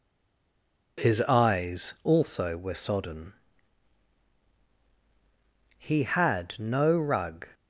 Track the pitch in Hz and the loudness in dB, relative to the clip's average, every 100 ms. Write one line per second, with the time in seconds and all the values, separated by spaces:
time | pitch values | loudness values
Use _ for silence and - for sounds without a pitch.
0 | _ _ _ _ _ _ _ _ _ - | _ _ _ _ _ _ _ _ _ 0
1 | 117 110 123 123 117 92 90 90 - - | 2 4 4 6 6 2 -2 -6 -8 -6
2 | 156 165 143 - 87 85 92 90 - 101 | 2 2 2 -2 -4 -4 -6 -6 -2 -2
3 | 90 78 80 - _ _ _ _ _ _ | -4 -12 -14 -20 _ _ _ _ _ _
4 | _ _ _ _ _ _ _ _ _ _ | _ _ _ _ _ _ _ _ _ _
5 | _ _ _ _ _ _ _ _ - 151 | _ _ _ _ _ _ _ _ -4 -2
6 | 120 180 170 95 87 - 110 131 151 170 | 0 0 0 0 -6 -8 -4 0 2 2
7 | 147 113 87 82 - - | 0 -2 -2 -10 -20 -20